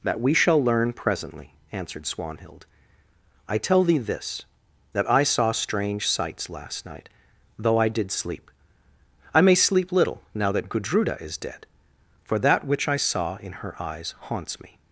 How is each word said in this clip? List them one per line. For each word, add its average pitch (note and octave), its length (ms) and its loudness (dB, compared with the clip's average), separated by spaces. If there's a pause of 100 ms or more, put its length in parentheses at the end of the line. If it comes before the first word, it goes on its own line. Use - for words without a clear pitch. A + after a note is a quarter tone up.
"That G2 160 0
we B2+ 140 2
shall D#3+ 300 4
learn A#2 300 2
presently," D2+ 600 -4 (180)
answered E2+ 340 -8
Swanhild. D#2+ 600 -8 (840)
"I G#2 100 -2
tell F#3 260 4
thee E3+ 140 4
this, G#2 460 -4 (500)
that G2+ 160 2
I B2+ 140 6
saw A#2+ 280 2
strange G2+ 580 -2
sights - 400 -4
last - 360 -12
night, D#2+ 240 -14 (480)
though A2+ 200 2
I A2+ 120 4
did G#2+ 220 -2
sleep. - 380 -6 (840)
I D#3 80 8
may F#3 140 8
sleep F#3 360 2
little - 320 0 (100)
now G#2 180 0
that G2 180 0
Gudruda D3+ 520 -2
is D#2 160 -10
dead, - 300 -10 (580)
for A2 160 -2
that C#3 260 2
which C#3 220 0
I C#3+ 80 0
saw E2+ 420 -2
in G2 160 -12
her - 280 -10
eyes D#2+ 380 -8
haunts - 400 -6
me." - 200 -20 (120)